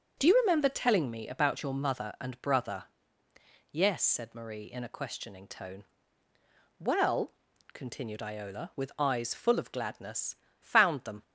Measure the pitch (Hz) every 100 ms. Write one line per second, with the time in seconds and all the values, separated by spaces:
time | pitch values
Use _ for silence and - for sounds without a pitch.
0 | _ _ 294 480 453 311 277 - 247 185
1 | 135 113 110 135 147 - 143 135 139 131
2 | 107 - 131 - 143 131 117 95 - _
3 | _ _ _ - _ - _ 147 196 156
4 | - - 117 117 113 107 104 127 120 -
5 | 131 - 113 95 98 - 95 98 - _
6 | _ _ _ _ _ _ _ _ 180 370
7 | 202 123 247 _ _ _ - - 127 -
8 | 117 107 107 107 101 101 170 - 135 -
9 | 143 123 117 - - 226 131 127 110 -
10 | 98 110 - - _ _ - 233 190 143
11 | - 104 _